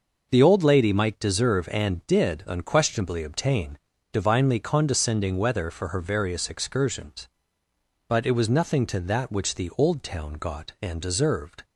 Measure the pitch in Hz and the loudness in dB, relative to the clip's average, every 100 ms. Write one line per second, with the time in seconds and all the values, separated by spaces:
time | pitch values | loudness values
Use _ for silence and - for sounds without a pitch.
0 | _ _ _ 123 147 202 151 143 110 98 | _ _ _ 6 8 8 6 6 4 2
1 | 110 - 107 95 123 95 82 107 104 87 | 0 0 -2 0 2 0 -2 -2 -2 -2
2 | - 196 123 80 - 90 - 151 156 - | 0 2 2 -4 -6 -8 0 0 2 -2
3 | 90 85 76 78 135 131 73 73 _ _ | -4 -4 -6 -4 -2 -2 -4 -12 _ _
4 | _ 113 101 117 135 117 - 151 156 123 | _ -2 2 2 2 0 0 0 2 0
5 | - 110 98 92 113 110 82 - 90 95 | 0 0 0 0 0 -2 -6 -6 -6 -6
6 | 85 104 95 87 - - - 127 135 - | -2 -2 -2 -4 -6 -8 -6 -2 -2 -4
7 | 78 - - _ _ _ _ _ _ _ | -12 -18 -20 _ _ _ _ _ _ _
8 | _ 117 120 120 110 135 170 147 117 98 | _ 0 2 0 2 2 2 0 0 -2
9 | 87 113 135 101 - - 87 - 151 151 | -2 -2 -2 -4 -4 -4 -6 0 0 0
10 | - 85 76 76 85 76 - _ 92 82 | -6 -8 -8 -8 -8 -8 -12 _ -8 -6
11 | 90 90 151 92 73 - - | -4 0 0 0 -6 -20 -20